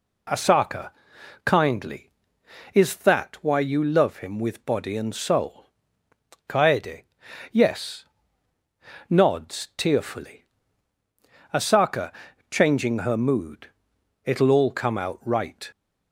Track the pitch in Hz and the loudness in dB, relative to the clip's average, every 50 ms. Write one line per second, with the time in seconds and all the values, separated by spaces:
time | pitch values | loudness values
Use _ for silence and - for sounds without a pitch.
0 | _ _ _ _ _ - 147 - - - 175 151 120 - - 92 82 - _ _ | _ _ _ _ _ -6 -6 -2 2 2 4 2 2 -2 -6 -12 -12 -14 _ _
1 | _ _ _ - - - - _ _ - 190 175 156 143 123 101 - 80 71 - | _ _ _ -20 -20 -20 -20 _ _ 2 2 2 2 2 -2 -4 -6 -10 -14 -14
2 | _ _ _ _ _ _ _ _ _ _ - - - - _ 202 185 - - - | _ _ _ _ _ _ _ _ _ _ -20 -20 -20 0 _ 4 4 4 0 0
3 | - 202 170 110 - - - - - 151 143 143 143 139 139 147 151 147 151 165 | 2 2 2 2 -2 -10 -18 -6 -2 0 0 0 0 0 -2 -2 -2 2 4 2
4 | 147 104 - - - 92 101 104 113 117 - - _ - 120 101 85 95 101 110 | 2 2 0 -10 -14 -10 -8 -4 -4 -6 -6 -6 _ -4 -4 -4 -4 -6 -6 -4
5 | 110 110 107 - - - 175 135 78 76 - - _ _ _ _ _ _ _ _ | -4 -6 -6 -8 -2 0 0 0 0 -4 -10 -18 _ _ _ _ _ _ _ _
6 | _ _ _ _ _ _ - _ _ - - 131 147 160 147 107 - 92 80 - | _ _ _ _ _ _ -20 _ _ -4 0 2 4 4 2 0 -4 -10 -16 -16
7 | _ _ _ _ _ - - - - - - 220 226 - - - - - - - | _ _ _ _ _ -20 -20 -20 -20 -4 2 4 4 4 2 -6 -12 -12 -14 -16
8 | - _ _ _ _ _ _ _ _ _ _ _ _ _ _ _ _ - - - | -20 _ _ _ _ _ _ _ _ _ _ _ _ _ _ _ _ -20 -20 -20
9 | - _ 170 175 196 143 90 82 80 - - - - _ _ - - 165 147 117 | -6 _ 4 4 4 4 2 -2 -8 -12 -14 -14 -14 _ _ -4 0 2 2 0
10 | - - - - 73 - - - _ _ _ _ _ _ _ _ _ _ _ _ | 0 -4 -14 -14 -14 -16 -20 -20 _ _ _ _ _ _ _ _ _ _ _ _
11 | _ _ _ _ _ _ _ _ - _ - 147 - - 214 104 185 - - 117 | _ _ _ _ _ _ _ _ -16 _ -6 -4 0 2 2 2 2 0 -4 -8
12 | 87 82 - - - - _ _ _ _ - - 185 151 147 127 127 120 117 110 | -8 -10 -12 -20 -20 -20 _ _ _ _ 2 2 4 4 4 0 0 -2 -2 -2
13 | 92 123 117 110 120 135 139 110 85 78 73 _ - - _ _ _ _ _ _ | -2 -2 -2 0 0 0 0 -2 -4 -8 -16 _ -20 -20 _ _ _ _ _ _
14 | _ _ _ _ _ 139 131 - 135 131 135 139 139 120 - - - 123 113 101 | _ _ _ _ _ -6 0 2 4 4 4 4 2 0 -2 -4 -4 -4 -4 -2
15 | 90 92 - - _ 120 117 113 98 80 - _ - - _ _ _ _ _ _ | -4 -6 -8 -8 _ -2 -2 -2 -2 -6 -12 _ -20 -20 _ _ _ _ _ _
16 | _ _ | _ _